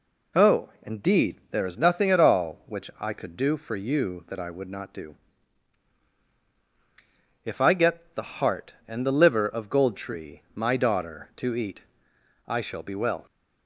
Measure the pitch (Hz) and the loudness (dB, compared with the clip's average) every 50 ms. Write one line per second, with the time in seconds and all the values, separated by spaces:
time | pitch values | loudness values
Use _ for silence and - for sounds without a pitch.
0 | _ _ _ _ _ _ _ 165 202 214 180 82 - - _ _ - 110 110 104 | _ _ _ _ _ _ _ 4 6 6 6 2 -2 -8 _ _ -10 -10 -10 -2
1 | 104 185 208 185 123 92 85 - _ _ - 110 95 92 87 101 143 175 175 - | 0 2 2 4 2 0 -2 -10 _ _ -4 -4 -4 -4 -2 2 2 2 4 2
2 | 202 190 190 170 165 135 107 92 87 80 78 - _ - 110 98 - - - - | 2 2 4 6 6 6 6 4 0 -4 -8 -14 _ -10 -10 -8 -10 -10 -12 -8
3 | 107 107 104 - - 90 85 90 131 143 156 143 - - 113 98 98 117 143 151 | -8 -8 -6 -8 -10 -14 -6 -2 -2 -2 -2 -4 -6 -8 -8 -6 -4 -4 -2 -2
4 | 120 92 90 87 85 - 98 92 87 87 85 90 95 92 98 98 98 - - 101 | -2 -2 -4 -8 -10 -10 -8 -8 -8 -8 -8 -10 -10 -8 -8 -10 -10 -10 -10 -12
5 | 85 76 76 _ _ _ _ _ _ _ _ _ _ _ _ _ _ _ _ _ | -12 -12 -14 _ _ _ _ _ _ _ _ _ _ _ _ _ _ _ _ _
6 | _ _ _ _ _ _ _ _ _ _ _ _ _ _ _ _ _ _ _ - | _ _ _ _ _ _ _ _ _ _ _ _ _ _ _ _ _ _ _ -20
7 | _ _ _ _ _ _ _ _ _ 117 104 - 131 151 190 175 165 170 170 - | _ _ _ _ _ _ _ _ _ -10 -2 4 4 4 6 6 4 2 2 -2
8 | _ _ _ - 107 - - - 147 120 95 90 - - - _ _ - 113 120 | _ _ _ -10 -10 -10 -6 0 0 0 0 -2 -10 -18 -20 _ _ -10 -8 -4
9 | 127 131 135 143 165 170 120 110 104 104 - 117 107 101 131 139 139 123 101 - | -2 0 4 6 6 6 6 4 -2 0 -4 -6 -6 0 2 2 2 2 0 -4
10 | - - 117 85 80 73 73 - _ _ _ - 110 120 127 127 131 117 104 92 | -10 -10 -10 -10 -10 -14 -18 -20 _ _ _ -4 -2 -2 0 2 2 2 0 0
11 | 85 82 78 76 76 - _ - - 123 117 120 113 98 87 - _ _ _ _ | -2 -6 -12 -16 -18 -18 _ -6 -6 -4 -2 -2 -4 -6 -8 -14 _ _ _ _
12 | _ _ _ _ _ _ _ _ _ - 117 120 110 - - 85 - 98 98 98 | _ _ _ _ _ _ _ _ _ -6 -6 -4 -4 -6 -10 -10 -10 -8 -6 -4
13 | 113 120 95 80 - _ _ _ _ _ _ _ _ | -2 -2 -2 -4 -8 _ _ _ _ _ _ _ _